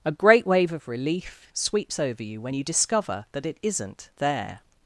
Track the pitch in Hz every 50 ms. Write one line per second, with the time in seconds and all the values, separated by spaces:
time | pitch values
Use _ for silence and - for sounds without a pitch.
0 | _ 160 151 - 190 208 226 240 - 185 185 185 180 165 170 151 - - 117 120
1 | 131 151 170 185 - - - - - - _ - - - - 208 - _ - -
2 | 151 131 117 113 113 107 110 110 110 127 135 139 139 160 160 - - - 233 214
3 | 190 - 95 98 - _ - 143 139 165 147 _ - 214 196 - 104 95 - -
4 | - - _ - 143 143 147 120 101 104 90 - _ _ _ _ _